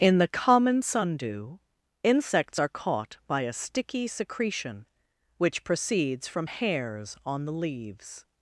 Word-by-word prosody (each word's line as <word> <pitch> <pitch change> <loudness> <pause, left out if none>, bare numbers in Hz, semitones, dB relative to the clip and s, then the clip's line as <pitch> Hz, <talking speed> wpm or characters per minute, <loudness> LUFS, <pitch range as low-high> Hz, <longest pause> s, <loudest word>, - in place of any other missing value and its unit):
In 185 0 +8
the 175 -1 +6
common 250 +6 +5
sundew 155 - -2 0.4
insects 245 - +3
are 145 -1 +2
caught 110 -5 -4
by 140 -2 0
a 120 -1 -3
sticky 250 - -3
secretion 195 - -4 0.5
which 175 -1 0
proceeds 165 - 0
from 165 -2 -4
hairs 120 - -3
on 140 +2 -4
the 150 - -5
leaves. 125 - -7
165 Hz, 130 wpm, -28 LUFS, -, 0.5 s, In